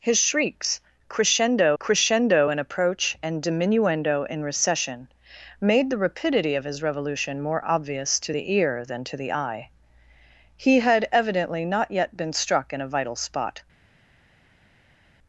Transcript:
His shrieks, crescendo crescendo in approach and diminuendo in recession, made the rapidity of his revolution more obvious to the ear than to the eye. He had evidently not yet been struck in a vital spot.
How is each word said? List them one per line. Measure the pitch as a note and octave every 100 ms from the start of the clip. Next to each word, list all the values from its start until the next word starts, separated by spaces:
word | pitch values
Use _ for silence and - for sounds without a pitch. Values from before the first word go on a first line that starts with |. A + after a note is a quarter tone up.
His | A#3 A3+
shrieks, | - D4 A#3+ - - - _ _ _
crescendo | - G#3 - A#3 A#3+ D#3+ D3
crescendo | - G#3 - A3+ A#3+ E3+ D3
in | D3
approach | C#3+ - F3+ F#3 - -
and | D#3+ D#3+
diminuendo | D#3+ E3 F3+ A3 G3+ D#3 D3+ C#3+
in | C#3+ D#3
recession, | D3 C#3+ - E3 - B2 B2+ _ - - - -
made | G3+ A3+ C4+
the | A#3+
rapidity | F#3 - D#4+ B3+ D#3
of | C#3
his | C#3+ C#3+
revolution | D#3 C#3+ C#3+ C#3+ - C#3
more | D3 D#3+
obvious | - E3 C#3+ C#3 C#3 -
to | -
the | D3 G2
ear | G3+ D#3 A#2+
than | A#2+ A#2+
to | B2+ C3+
the | C3+
eye. | C3 C3+ A2 A#2+ _ _ - _ - - _ _ _
He | C4 C4
had | A#3 A3+ G#3+
evidently | A#3 A3 F#3 E3+ E3
not | E3+ G3+ -
yet | F#3 F3 F3
been | D#3+
struck | - - E3 C3
in | C#3
a | C3+
vital | C#3+ B2 A#2
spot. | - C#3+ A2+ - _ _ _ _ _ _ _ _ _ _ _ _ _ _ _ _